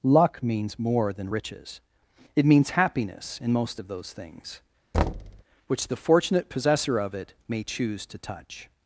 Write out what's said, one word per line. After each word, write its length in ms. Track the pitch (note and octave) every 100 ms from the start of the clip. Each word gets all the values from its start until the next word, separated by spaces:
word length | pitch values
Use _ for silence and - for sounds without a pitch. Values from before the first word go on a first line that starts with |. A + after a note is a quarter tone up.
Luck 380 | C3 D3 E3+ -
means 380 | A#2+ A2 G#2 -
more 340 | A#2 A#2+ G#2
than 160 | G2 F#2+
riches 520 | G#2+ - G2 - - _ _ _ _ _ -
it 80 |
means 240 | D3 D3 C3+
happiness 720 | - F#3 - G#2 - - -
in 100 | A#2+
most 300 | A#2+ A#2 -
of 80 | F#2+
those 240 | F#2 F#2
things, 480 | - E2+ - - - _ _ _ - - - - - _ _ _
which 220 | C3+ -
the 80 | B2
fortunate 540 | - E3 - F3+ -
possessor 500 | C#3 C#3 D3 - A#2
of 160 | G2+ G2
it 180 | F#2 _ -
may 160 | A2+
choose 420 | G#2+ - A#2 G2+ -
to 120 | -
touch. 520 | - F#2 - - - _